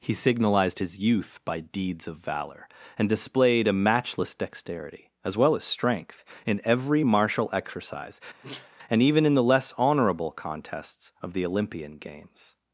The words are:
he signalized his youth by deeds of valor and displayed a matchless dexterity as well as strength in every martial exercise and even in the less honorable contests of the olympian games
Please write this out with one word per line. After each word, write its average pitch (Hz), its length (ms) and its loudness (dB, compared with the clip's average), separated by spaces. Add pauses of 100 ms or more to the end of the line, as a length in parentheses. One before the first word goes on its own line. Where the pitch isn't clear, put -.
he 110 140 -2
signalized 104 640 2
his 90 200 -6
youth 104 460 -2
by 82 160 -6
deeds 90 480 -6
of 80 100 -10
valor 73 520 -10 (280)
and 110 120 0
displayed 117 580 2
a 101 60 4
matchless 104 600 0
dexterity - 800 -10 (140)
as 95 120 -4
well 135 200 4
as - 80 -8
strength - 580 -4 (240)
in 101 160 0
every 131 400 2
martial 107 500 2
exercise - 720 -8 (680)
and 113 100 4
even 151 240 6
in 147 80 6
the 135 100 4
less 127 360 2
honorable 110 520 2
contests - 840 -12 (100)
of 90 100 -10
the 90 140 -2
olympian 87 500 -4
games - 600 -18 (160)